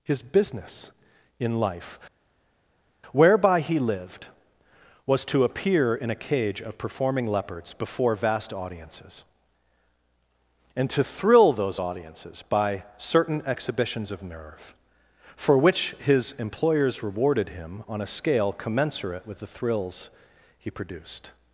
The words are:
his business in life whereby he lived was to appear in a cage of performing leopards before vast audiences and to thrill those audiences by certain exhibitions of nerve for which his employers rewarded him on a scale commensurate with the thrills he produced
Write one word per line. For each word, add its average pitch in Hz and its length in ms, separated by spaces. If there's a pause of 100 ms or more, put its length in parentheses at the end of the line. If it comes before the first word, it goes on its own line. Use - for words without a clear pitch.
his 139 180
business - 680 (480)
in 113 200
life 92 400 (1120)
whereby 180 480
he 160 180
lived 98 480 (760)
was 135 200
to 131 200
appear 135 500
in 117 160
a 110 40
cage 110 460
of 110 180
performing 131 480
leopards 95 460
before 113 420
vast 110 380
audiences 90 720 (1500)
and 135 160
to 143 120
thrill 208 500
those 98 260
audiences 87 720
by 104 360 (120)
certain 165 500
exhibitions 117 640
of 95 120
nerve 80 520 (640)
for 139 220
which - 400
his 131 400
employers 135 640
rewarded 110 460
him 85 400
on 107 120
a 101 60
scale 110 460
commensurate 113 720
with 104 140
the 101 80
thrills 107 600 (480)
he - 140
produced - 640 (200)